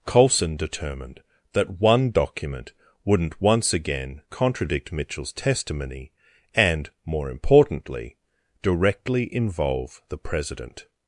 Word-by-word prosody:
Colson 120 - +5
determined 70 -4 -8 0.3
that 95 -2 -1
one 115 +4 +5
document"... 70 - -3 0.3
wouldn't 85 -6 +1
once 110 +3 +4
again 70 -4 -4
contradict 130 -1 -2
Mitchell's - - -7
testimony 70 - -4 0.4
and 80 -4 +4 0.2
more 75 -4 -4
importantly 140 - +3 0.4
directly 100 +7 0
involve 75 - -3
the - - -8
President - - -8
85 Hz, 95 wpm, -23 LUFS, 70-115 Hz, 0.4 s, Colson